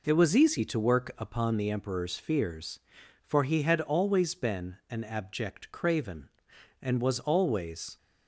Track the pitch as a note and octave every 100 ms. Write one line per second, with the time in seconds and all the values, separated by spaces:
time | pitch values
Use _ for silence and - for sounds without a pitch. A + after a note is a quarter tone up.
0 | - D#3 E3 G3+ D#4 - A2 A2+ A2 B2
1 | B2+ - G#2 A#2+ A#2 A2 G#2 G#2 G#2 F#2
2 | F2+ - - D#3 F#2+ D#2+ - - _ -
3 | - _ _ D3 C3+ D#3+ D3 E3 D3 D#3
4 | G3+ G3 E3+ - A#2 F#2+ F2+ F2+ _ A2+
5 | A2 A2 G2 - G#2 - - - E3+ E3
6 | A#2 E2 C#2 _ _ - - _ C3 B2
7 | B2+ B2+ - E3+ F3+ G#2 E2+ E2 - -
8 | _ _